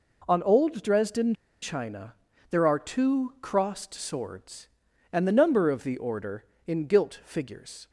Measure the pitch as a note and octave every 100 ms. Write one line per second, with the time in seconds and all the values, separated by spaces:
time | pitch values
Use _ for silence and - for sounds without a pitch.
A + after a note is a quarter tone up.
0 | _ _ - F3 F#3+ A3+ D#4 C#4+ G#3+ G3+
1 | G#3+ A#3 A#3 A3 _ _ - D3 A#2 G2+
2 | G#2+ _ _ _ _ F3 D#3+ D3 - -
3 | C4 C4+ B3+ _ - G3 G3 G3 - -
4 | - C#3+ G2+ F#2+ - - - _ _ _
5 | _ F3 F#3 A3 E4 A#3 D#3+ C3+ C#3 B2+
6 | B2 G#2+ G2+ G#2 _ _ - E3 D3 G3+
7 | D#3+ - - E3+ B2+ G#2 - - -